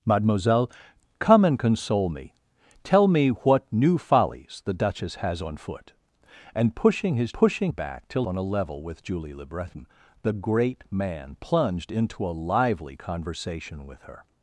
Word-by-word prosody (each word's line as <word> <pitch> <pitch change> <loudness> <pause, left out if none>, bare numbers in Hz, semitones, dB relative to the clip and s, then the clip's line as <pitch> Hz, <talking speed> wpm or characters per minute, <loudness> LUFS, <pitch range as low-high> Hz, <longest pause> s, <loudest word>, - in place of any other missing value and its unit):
Mademoiselle, 110 +2 +3 0.5
come 220 -2 +8
and 145 -8 +2
console 110 -5 +1
me. 70 -5 -11 0.5
Tell 200 +3 +6
me 150 -7 +5
what 135 +2 +2
new 145 +11 +4
follies - - +1
the - - -2
Duchess - - -3
has 85 0 -5
on 80 -1 -8
foot." - - -13 0.6
And, 115 0 +1
pushing 200 -6 +2
his 120 -1 -2
pushing 200 -6 +2
back 160 - -7
till 130 -2 -2
on 90 - -4
a - - -3
level 95 -7 -4
with 85 0 -12
Julie 80 -6 -7
Le 70 0 -14
Breton, 90 +5 -11 0.4
the 110 - 0
great 115 +5 -1
man 85 -8 -6
plunged 95 - -1
into 110 -2 -3
a 90 - -4
lively 85 - -1
conversation 85 -3 -9
with 65 - -19
her. - - -19
105 Hz, 160 wpm, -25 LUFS, 85-125 Hz, 0.6 s, come